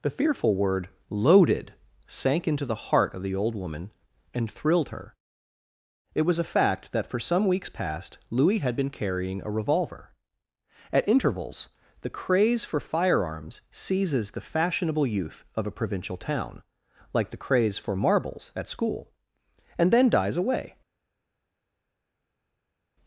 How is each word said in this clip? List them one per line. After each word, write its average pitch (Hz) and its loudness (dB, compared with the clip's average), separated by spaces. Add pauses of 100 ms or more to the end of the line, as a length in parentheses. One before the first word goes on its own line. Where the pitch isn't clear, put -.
The 147 0
fearful 135 0
word 95 0 (220)
"loaded" 117 4 (320)
sank - -2
into 147 0
the 117 -6
heart 113 4
of 95 -8
the 95 -2
old 107 0
woman, 90 -6 (420)
and 117 -2
thrilled 160 0
her. - -12 (1000)
It 156 2
was 165 2
a 170 0
fact 120 0
that 110 -2
for - -6
some 185 0
weeks 185 -2
past 82 -8 (140)
Louis 160 2
had 127 -2
been 139 0
carrying 92 -2
a 107 -6
revolver. 131 -2 (800)
At - 4
intervals 117 0 (320)
the - -6
craze 214 2
for - -2
firearms 98 -2 (120)
seizes 160 -2
the 107 -8
fashionable 160 -2
youth 101 -4 (120)
of 107 -2
a 101 -8
provincial 95 -4
town, 87 -6 (480)
like 113 0
the - -10
craze 117 2
for - -4
marbles 120 0
at 98 -6
school, - -4 (680)
and 180 4
then 240 6
dies 110 2
away. 220 -4 (2250)